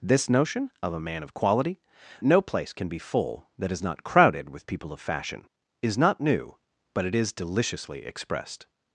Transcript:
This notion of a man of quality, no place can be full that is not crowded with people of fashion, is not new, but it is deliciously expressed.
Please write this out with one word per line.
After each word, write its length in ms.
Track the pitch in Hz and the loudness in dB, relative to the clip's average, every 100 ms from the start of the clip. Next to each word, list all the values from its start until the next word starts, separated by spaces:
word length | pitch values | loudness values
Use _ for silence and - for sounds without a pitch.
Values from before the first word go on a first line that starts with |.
This 260 | - 131 - | 4 2 6
notion 420 | 123 151 240 269 _ | 2 2 -2 -6 _
of 140 | 180 | -4
a 40 | 165 | -4
man 220 | 165 165 | -4 -6
of 140 | 147 | -8
quality, 440 | - 123 110 156 190 _ _ - - | -2 2 2 0 -6 _ _ -20 -2
no 180 | 127 180 | 4 4
place 320 | - 92 - | 4 -4 -4
can 140 | - 92 | -6 -6
be 100 | 82 | -6
full 500 | - - 67 57 _ - | -2 -2 -2 -6 _ -6
that 120 | 95 | -4
is 120 | 87 | -2
not 200 | 87 80 | -4 -4
crowded 460 | - 180 156 76 69 | 2 6 6 4 -10
with 160 | 69 | -14
people 260 | - 90 - | -10 -10 -8
of 80 | 76 | -10
fashion, 460 | - 76 - - - _ _ _ | -6 -6 -6 -12 -16 _ _ _
is 140 | 117 107 | -2 2
not 220 | 170 208 | 2 2
new, 380 | 151 95 62 - _ _ _ | 0 0 -2 -16 _ _ _
but 100 | - | -4
it 80 | 92 | 0
is 180 | 117 110 | 0 -2
deliciously 720 | - 85 98 - 82 - 71 | -4 -4 -2 -2 -6 -10 -12
expressed. 640 | 60 - - 71 - - - _ _ | -12 -12 -6 -6 -6 -16 -20 _ _